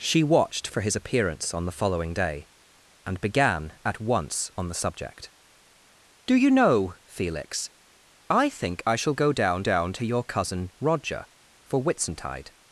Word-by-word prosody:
She 165 -1 +4
watched 155 +2 +3
for - - -3
his - - +1
appearance - - -1
on 85 +1 -4
the 90 - -7
following 85 -5 -1
day, 75 -3 -3 0.6
and 90 0 -6
began 105 - +2
at - - -2
once - - -1
on 90 - -4
the 85 - -3
subject. - - -7 1.0
"Do 255 - +3
you 260 +2 +7
know, 210 - +5
Felix, 90 -5 -5 0.6
I 255 +6 +5
think 90 - -5
I 115 0 +4
shall 145 +6 +1
go 145 +1 +3
down 95 -7 +1
down 90 -1 +1
to 115 - -4
your 120 +1 0
cousin 95 -4 -4
Roger 155 0 -1 0.3
for - - -1
Whitsuntide." - - -3
100 Hz, 155 wpm, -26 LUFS, 90-145 Hz, 1.0 s, you